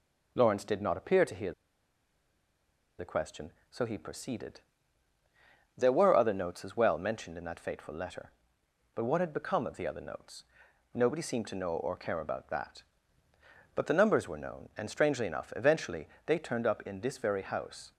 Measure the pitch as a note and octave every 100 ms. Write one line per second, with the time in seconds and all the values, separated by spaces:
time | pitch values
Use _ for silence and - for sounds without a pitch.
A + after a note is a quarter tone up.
0 | _ _ _ - A#2 G2+ - G2+ G2+ F2
1 | - F#3+ E3 G2 G2 D#2+ _ _ _ _
2 | _ _ _ _ _ _ _ _ _ -
3 | F2 - D#2+ - D2+ _ _ - A#2 G2
4 | - D2+ - A2+ B1+ - _ _ _ _
5 | _ _ _ _ _ _ _ - B2+ C3+
6 | G3 - A2+ F#2+ F2+ - G2 A#2 A2 E2
7 | G2 A2+ - E2+ E2+ E2+ - D2+ - D2+
8 | F2+ - - _ _ _ _ _ _ -
9 | A#2 E3 F3+ D3 - F#3 F#2+ D2+ E2+ -
10 | C#2+ - - - _ _ - _ _ A#2+
11 | B2 D3+ D#3 B2 G#2 F#2+ F#2 E2 D2+ F2+
12 | - F2 C#2+ C2 - D#2 A1 - _ _
13 | _ _ _ _ - - _ - - D#3+
14 | A3 D3 G2+ D2+ C2+ B1+ - - G#2+ -
15 | D3+ B2+ G2+ C#2 - - C3 D#3+ - E2+
16 | C#2+ - - E3 - A#2+ A#2 G#2 - G2
17 | A#2+ - G#2+ G2 - G#2 - - -